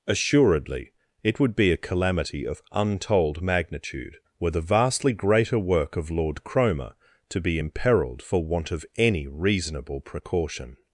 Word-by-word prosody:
Assuredly -, -, +3 dB, 0.3 s
it 110 Hz, +4 st, +1 dB
would 135 Hz, -7 st, +3 dB
be 105 Hz, -5 st, +5 dB
a 80 Hz, -, +2 dB
calamity 90 Hz, -3 st, -2 dB
of -, -, -6 dB
untold 95 Hz, -6 st, +1 dB
magnitude 90 Hz, -7 st, -3 dB, 0.2 s
were 85 Hz, -1 st, -1 dB
the 85 Hz, 0 st, -2 dB
vastly 120 Hz, -, +3 dB
greater 110 Hz, +3 st, +3 dB
work 95 Hz, -3 st, 0 dB
of 85 Hz, -3 st, -4 dB
Lord 80 Hz, -1 st, -3 dB
Cromer 100 Hz, -, 0 dB, 0.4 s
to -, -, -3 dB
be 85 Hz, -2 st, -1 dB
imperilled 75 Hz, -5 st, +1 dB
for 90 Hz, -, -1 dB
want 80 Hz, 0 st, -3 dB
of 85 Hz, -3 st, -5 dB
any 110 Hz, -11 st, +3 dB
reasonable 80 Hz, -4 st, -2 dB
precaution! 65 Hz, -2 st, -5 dB
90 Hz, 145 wpm, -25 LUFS, 80-105 Hz, 0.4 s, be